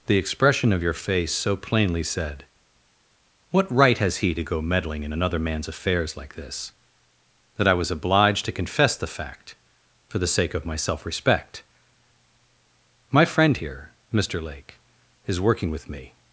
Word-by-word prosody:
The 105 - +4
expression 125 +3 +3
of 90 -2 -1
your 85 -1 0
face 85 0 -2
so 100 +3 0
plainly 95 -4 0
said, 75 -3 -5 1.1
'What 190 +1 +2
right 125 -2 +6
has 95 -5 0
he 95 -5 0
to 85 +1 -4
go 80 +1 -4
meddling 80 -2 -2
in 75 - -7
another 85 +1 -1
man's 80 -1 -4
affairs 85 -4 -2
like - - -15
this?' - - -9 0.9
that 105 - +2
I 95 - +8
was 90 -1 -1
obliged 100 +4 +3
to - - -4
confess - - +2
the - - -7
fact, - - -11 0.5
for - - -5
the - - 0
sake - - +1
of - - -5
my 80 -2 -6
self 75 - -3
respect. - - -1 1.5
My 145 +4 +7
friend 160 -5 +4
here, 75 -5 -11 0.2
Mister 85 - 0
Lake, 75 -3 -14 0.5
is 90 -3 -3
working 105 -4 +1
with 80 -1 -8
me." 70 -3 -13
90 Hz, 165 wpm, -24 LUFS, 80-105 Hz, 1.5 s, I